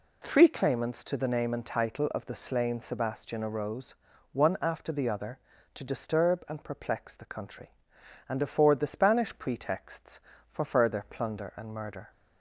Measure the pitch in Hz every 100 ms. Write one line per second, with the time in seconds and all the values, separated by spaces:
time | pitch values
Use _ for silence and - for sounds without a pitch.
0 | _ _ - 269 330 - 170 120 120 -
1 | - 127 127 120 120 120 107 123 113 -
2 | 147 127 - 117 - 127 120 120 - 117
3 | 113 110 - 113 110 110 104 117 - -
4 | _ _ _ 131 151 180 156 165 - 143
5 | 123 104 107 135 _ - _ - 131 131
6 | - 160 175 180 - 151 - 143 - 113
7 | - - - - 98 - - _ _ _
8 | - - - 131 139 - 151 143 143 -
9 | 196 233 220 - - 120 - 95 - -
10 | - - - - _ - 151 131 113 104
11 | - - 113 104 98 - 110 110 107 95
12 | 104 _ _ _